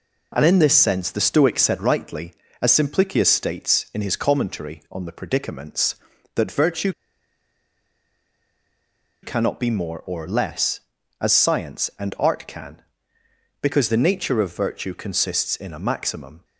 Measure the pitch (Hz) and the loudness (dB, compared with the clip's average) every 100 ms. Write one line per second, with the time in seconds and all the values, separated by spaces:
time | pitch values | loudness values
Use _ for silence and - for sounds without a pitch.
0 | _ _ _ - 151 190 151 - 110 95 | _ _ _ 2 6 6 6 6 4 0
1 | 90 104 - 156 135 - - 90 104 151 | -2 -2 2 6 4 4 0 2 2 0
2 | - 78 87 _ _ _ 123 - 147 - | -2 -8 -8 _ _ _ 2 2 2 0
3 | 190 120 95 - 92 87 - - - 107 | 2 2 2 2 -2 -4 -2 -2 -2 -4
4 | 101 - - 143 98 - 76 80 _ 95 | -2 0 2 2 0 -4 -10 -10 _ -8
5 | 87 - 87 139 135 71 73 - - - | -8 -8 -2 -2 -2 -10 -8 -4 -4 -4
6 | _ _ _ - 107 - 165 165 202 - | _ _ _ -2 -2 2 0 0 -4 -6
7 | _ _ _ _ _ _ _ _ _ _ | _ _ _ _ _ _ _ _ _ _
8 | _ _ _ _ _ _ _ _ _ _ | _ _ _ _ _ _ _ _ _ _
9 | _ _ - 117 113 - 120 110 82 82 | _ _ -4 0 0 0 -2 0 -2 -6
10 | - 87 80 110 90 - - - _ _ | -6 -6 -2 0 0 -2 -4 -6 _ _
11 | _ _ 110 - - 151 80 - - - | _ _ 0 2 2 0 -4 -8 -8 -4
12 | 98 - 156 - - - 78 80 _ _ | -6 0 0 0 -10 -12 -12 -16 _ _
13 | _ _ _ _ _ _ 143 147 120 113 | _ _ _ _ _ _ 2 2 2 2
14 | 151 190 - 120 92 - 98 - 95 87 | 2 0 0 0 0 0 -4 -2 -8 -6
15 | 101 - 95 85 - - 92 76 104 127 | -6 -4 -2 -2 -4 -6 -8 -4 -4 -2
16 | - 80 67 82 _ | -4 -8 -12 -18 _